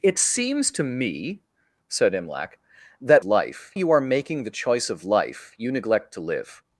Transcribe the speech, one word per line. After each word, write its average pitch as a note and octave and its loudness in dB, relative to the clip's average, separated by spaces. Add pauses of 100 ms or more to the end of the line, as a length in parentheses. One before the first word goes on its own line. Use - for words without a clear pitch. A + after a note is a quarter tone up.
"It F#3+ 2
seems C4 0
to - -2
me," B2+ -4 (460)
said G#2 2
Imlac, E2 -6 (440)
"that C3+ 6
life F#2+ 0
you F3+ 0
are D3 6
making C3+ -2
the G#2+ -8
choice A#2+ -2
of F2 -8
life F#2 -2
you A#2 -4
neglect A2 -2
to G2 -10
live. D#2+ -6 (160)